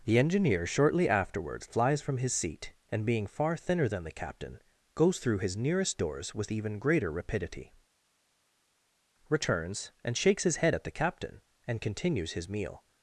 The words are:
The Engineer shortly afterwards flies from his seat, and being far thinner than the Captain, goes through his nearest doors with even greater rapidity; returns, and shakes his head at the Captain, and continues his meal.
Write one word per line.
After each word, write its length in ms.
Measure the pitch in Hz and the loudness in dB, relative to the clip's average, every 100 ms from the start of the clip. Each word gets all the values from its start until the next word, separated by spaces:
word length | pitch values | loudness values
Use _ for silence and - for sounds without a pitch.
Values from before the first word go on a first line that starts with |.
The 120 | - 117 | 4 4
Engineer 480 | 147 202 180 87 | 4 4 4 2
shortly 420 | 87 - 147 170 143 | 0 4 4 4 4
afterwards 600 | 104 90 101 80 60 - | 2 2 -4 -6 -10 -4
flies 340 | 113 123 147 | 2 2 2
from 160 | - 131 | -2 -2
his 160 | 127 | -2
seat, 400 | - 85 - - - _ | -2 -4 -6 -12 -14 _
and 160 | 107 | -2
being 220 | 107 117 101 | 0 0 -2
far 280 | - 151 | -2 -2
thinner 320 | 165 - 180 127 | 0 0 2 2
than 160 | 98 | 0
the 80 | 82 | -6
Captain, 480 | - 85 - 65 65 _ _ _ | -8 -10 -8 -12 -12 _ _ _
goes 240 | - 170 180 | 2 2 4
through 180 | 123 101 | 0 0
his 160 | 95 | 0
nearest 420 | 98 131 185 185 - | 0 0 0 -2 -2
doors 360 | 82 69 - | -2 -2 -8
with 180 | 104 104 | -6 -4
even 280 | 110 107 104 | -4 -4 -2
greater 320 | 127 165 92 | 2 2 0
rapidity; 640 | 78 - 107 85 - - - _ _ _ _ _ _ _ _ _ _ _ _ _ _ _ | -4 -4 -4 -4 -10 -14 -20 _ _ _ _ _ _ _ _ _ _ _ _ _ _ _
returns, 640 | 151 - 92 82 104 - _ | 0 2 0 0 -8 -10 _
and 140 | - 123 | -4 2
shakes 260 | 190 202 | 2 4
his 140 | 185 - | 0 2
head 180 | 165 | 2
at 120 | 160 | 2
the 60 | - | -4
Captain, 500 | - 165 - - - _ _ - | -4 -4 -4 -12 -12 _ _ -6
and 140 | 110 | -4
continues 520 | 110 101 180 127 80 | -4 -2 0 0 -2
his 140 | 90 85 | -6 -6
meal. 360 | 104 85 - _ _ | -4 -6 -8 _ _